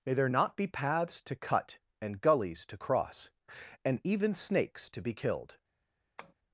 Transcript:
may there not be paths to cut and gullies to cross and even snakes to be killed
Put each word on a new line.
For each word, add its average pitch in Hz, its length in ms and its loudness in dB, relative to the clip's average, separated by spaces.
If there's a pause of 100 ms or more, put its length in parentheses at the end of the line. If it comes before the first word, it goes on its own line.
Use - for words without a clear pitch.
may 131 120 0
there 131 140 4
not 127 280 2
be 196 140 -2
paths 165 540 -2
to - 120 -6
cut - 440 0 (220)
and 104 200 -6
gullies 110 460 4
to 101 100 -12
cross - 560 -2 (520)
and 131 200 2
even 202 300 2
snakes - 560 0
to - 100 -10
be 110 140 -4
killed 78 440 -4 (960)